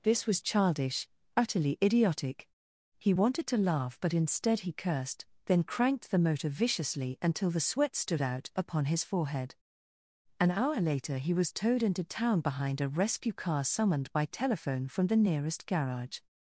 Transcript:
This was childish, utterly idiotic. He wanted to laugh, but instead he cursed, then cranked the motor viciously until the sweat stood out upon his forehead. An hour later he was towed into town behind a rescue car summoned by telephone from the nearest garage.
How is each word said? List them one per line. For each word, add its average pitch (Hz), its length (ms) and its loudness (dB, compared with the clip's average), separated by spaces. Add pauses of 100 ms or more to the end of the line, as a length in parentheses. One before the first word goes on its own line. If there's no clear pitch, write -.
This 226 220 2
was 208 160 0
childish, 160 680 0 (300)
utterly 156 440 0
idiotic. 196 680 2 (520)
He 196 120 4
wanted 226 360 2
to 240 100 0
laugh, 156 420 0
but 165 140 0
instead 170 460 0
he 196 120 -4
cursed, 139 540 -4 (200)
then 175 180 4
cranked 254 480 0
the 175 80 4
motor 160 300 2
viciously 143 720 -2
until 170 300 0
the 165 140 0
sweat - 320 -2
stood 151 260 -2
out 127 340 -4
upon 156 300 0
his 156 180 0
forehead. 143 520 -2 (840)
An 180 120 4
hour 254 280 0
later 147 380 -2
he 151 160 -2
was 175 180 0
towed 240 300 0
into 190 220 0
town 220 380 0
behind 139 380 -2
a 139 80 0
rescue 196 460 -2
car 147 300 -2
summoned 156 500 0
by 247 120 2
telephone 147 640 -2
from 185 200 0
the 220 80 2
nearest 160 500 0
garage. 131 540 -4 (220)